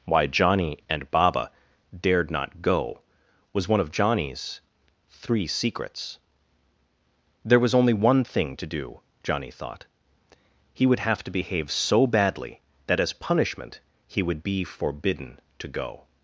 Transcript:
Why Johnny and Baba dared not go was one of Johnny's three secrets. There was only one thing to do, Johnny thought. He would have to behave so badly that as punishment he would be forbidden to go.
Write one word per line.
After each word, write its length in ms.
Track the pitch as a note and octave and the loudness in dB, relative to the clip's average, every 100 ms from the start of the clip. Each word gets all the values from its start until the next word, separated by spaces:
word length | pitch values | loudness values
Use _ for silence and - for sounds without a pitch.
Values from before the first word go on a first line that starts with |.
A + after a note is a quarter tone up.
Why 220 | - D#2+ D2 | 2 2 2
Johnny 520 | - F2+ G2 E2 D2 - | 2 4 4 0 -6 -8
and 200 | D2+ C#2 | -8 -2
Baba 380 | D#2+ F2+ C2+ A1+ _ _ _ _ F2+ | 2 2 2 -6 _ _ _ _ -4
dared 320 | F#2+ F2+ D2+ | 0 2 0
not 320 | D2+ C2+ E2+ | -4 -6 -4
go 380 | F#2 F2 A#1+ - _ _ _ _ _ | 0 0 -2 -10 _ _ _ _ _
was 140 | G2+ F2+ | -4 2
one 120 | G#2 | 2
of 120 | D#2 | 2
Johnny's 680 | - G#2 A2+ C#2+ C2 - - _ _ _ _ _ | 0 0 0 -4 -8 -14 -16 _ _ _ _ _
three 340 | _ - A#2 D#2+ | _ -4 -2 -2
secrets. 720 | - A#2+ - A1 - - - _ _ _ _ _ _ _ _ _ _ _ _ | -4 -4 -6 -10 -10 -14 -16 _ _ _ _ _ _ _ _ _ _ _ _
There 160 | A2 A#2+ | 4 6
was 140 | A#2+ | 6
only 200 | B2 B2 | 4 4
one 300 | G#2+ A2+ C3 | 4 4 4
thing 320 | B2 G#2+ D2+ C2 | 2 -2 -2 -6
to 80 | D#2+ | -8
do, 340 | D2+ B1+ A1+ _ _ | -6 -8 -14 _ _
Johnny 260 | - C#2+ C2 | -4 -4 -6
thought. 360 | - B1+ G#1 - _ _ _ _ _ _ _ _ | -12 -12 -12 -20 _ _ _ _ _ _ _ _
He 140 | - C3 | 0 2
would 140 | B2 | 4
have 240 | A2+ G#2+ | 0 -2
to 60 | - | -2
behave 400 | F#2+ - F2+ D2 | -6 -4 -4 -4
so 360 | - - G#2+ B2+ | -6 2 2 4
badly 560 | A2+ G2 D2+ A#1+ - _ _ - | 4 2 0 -12 -14 _ _ -2
that 140 | F2+ | 0
as 120 | F2 | 0
punishment 680 | - - F3 A#2+ - B1 - _ _ _ | -4 -2 0 0 -4 -14 -18 _ _ _
he 140 | - | -4
would 200 | F2 D#2+ | -2 -2
be 220 | G2 F#2+ | -4 -4
forbidden 760 | F2+ - D#2 D2 F#2+ D2+ C2 - _ _ | -4 -4 -6 -2 -4 -4 -8 -16 _ _
to 100 | - | -10
go. 360 | C2 B1+ G#1 _ _ | -8 -8 -12 _ _